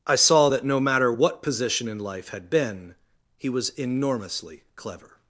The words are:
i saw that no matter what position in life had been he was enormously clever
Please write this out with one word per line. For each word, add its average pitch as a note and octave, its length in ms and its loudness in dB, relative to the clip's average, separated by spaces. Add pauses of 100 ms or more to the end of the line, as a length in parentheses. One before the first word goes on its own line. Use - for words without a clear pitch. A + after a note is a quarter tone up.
i C#3+ 80 4
saw D3 340 6
that C3 180 0
no C3+ 160 0
matter C3 320 2
what A#2+ 320 0
position A#2+ 460 -2
in G#2+ 120 -8
life F#2+ 300 -8
had F2+ 200 -12
been G2+ 460 -2 (420)
he C#3 120 -4
was B2 200 -2
enormously B2+ 960 -4 (120)
clever - 420 -14 (120)